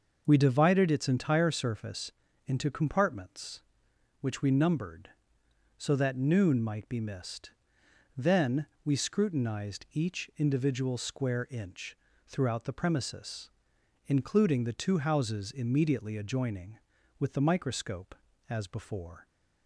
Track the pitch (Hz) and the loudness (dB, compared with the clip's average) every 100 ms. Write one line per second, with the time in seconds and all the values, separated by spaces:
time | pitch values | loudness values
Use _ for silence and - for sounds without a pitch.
0 | _ _ - 147 139 123 160 190 185 147 | _ _ 4 6 6 6 6 6 4 2
1 | - 127 - 156 170 - 123 107 107 - | 2 -2 2 2 2 0 -4 -4 -8 -10
2 | - _ _ _ - 131 147 - 151 190 | -12 _ _ _ -6 -2 -2 -2 0 2
3 | 196 117 92 - - - _ _ _ _ | 0 -2 -14 -16 -16 -16 _ _ _ _
4 | _ _ 135 - 139 135 165 170 92 80 | _ _ -6 -2 2 4 4 2 -4 -14
5 | 90 _ _ _ _ _ _ _ - 139 | -20 _ _ _ _ _ _ _ -2 2
6 | 135 127 139 180 185 127 113 107 - 120 | 2 0 2 4 6 4 0 -4 -6 -6
7 | 110 92 - - - _ _ _ _ _ | -4 -8 -12 -16 -18 _ _ _ _ _
8 | _ - 135 190 135 131 151 _ 151 143 | _ -2 2 4 4 0 -2 _ -2 0
9 | - - 208 156 117 107 104 98 - 151 | 0 0 0 0 -2 -2 -6 -10 -8 -4
10 | 175 - - - 147 135 139 127 131 123 | -4 -4 -12 -2 0 2 0 0 -4 -4
11 | - - 131 123 120 127 95 90 - - | -8 -4 -2 -2 -4 -8 -10 -12 -16 -18
12 | _ _ _ - 127 113 - - 175 156 | _ _ _ -2 0 0 -6 -2 0 0
13 | - - - - - _ _ _ _ _ | -2 -10 -14 -16 -18 _ _ _ _ _
14 | - 139 - 208 208 131 117 117 - 190 | 0 0 4 4 4 2 0 -2 0 0
15 | 147 151 113 107 98 135 117 135 160 123 | 2 0 0 -4 -8 -6 0 2 2 0
16 | 107 107 101 131 123 98 90 110 _ _ | -2 -8 -4 -2 -2 -4 -12 -18 _ _
17 | _ _ 139 - 147 180 135 - - 90 | _ _ -4 2 2 2 -2 -6 -8 -10
18 | 92 - _ _ _ 117 101 110 - 104 | -12 -20 _ _ _ -6 -6 -10 -8 -10
19 | 82 82 _ _ _ _ | -10 -18 _ _ _ _